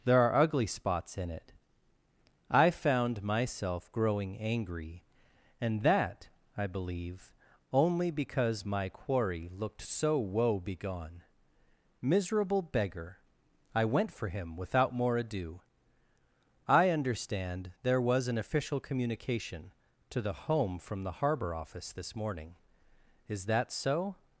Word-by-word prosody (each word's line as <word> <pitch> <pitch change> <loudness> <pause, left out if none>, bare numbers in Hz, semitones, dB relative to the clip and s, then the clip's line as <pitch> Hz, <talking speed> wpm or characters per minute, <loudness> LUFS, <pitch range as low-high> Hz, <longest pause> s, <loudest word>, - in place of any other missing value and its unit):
There 125 0 +7
are 120 +4 +6
ugly 150 -6 +4
spots 90 - -3
in 90 -3 -4
it. 80 -1 -11 1.0
I 170 - +8
found 120 -9 +1
myself 105 -5 -2
growing 105 -4 0
angry, 90 -7 -4 0.6
and 110 -3 -1
that, - - +3 0.3
I 100 - -1
believe, 90 -1 -7 0.4
only 175 +6 +4
because 125 -8 -1
my 100 -2 -2
quarry 95 - -1
looked 110 +2 -7
so 155 0 +1
woe 110 -2 +2
begone. 90 -2 -8 0.8
Miserable 195 - +2
beggar! 95 - -3 0.6
I 115 0 +4
went 210 - +2
for 110 - -5
him 85 -3 -7
without 130 +9 +3
more 125 -1 +1
ado. 95 -7 -5 1.1
"I 185 - +8
understand 100 - -2
there 125 0 +4
was 125 +1 +3
an 120 -2 0
official 145 +4 -1
communication 120 -4 -4 0.4
to - - -2
the - - -2 0.2
Home 125 - +2
from 95 +3 -7
the 95 -2 -7
Harbour 140 - +1
Office 80 -1 -9
this 90 -1 -9
morning. 90 -7 -6 0.7
Is 100 -3 -5
that 115 +3 +1
so?" 175 +8 -1
110 Hz, 125 wpm, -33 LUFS, 95-130 Hz, 1.1 s, I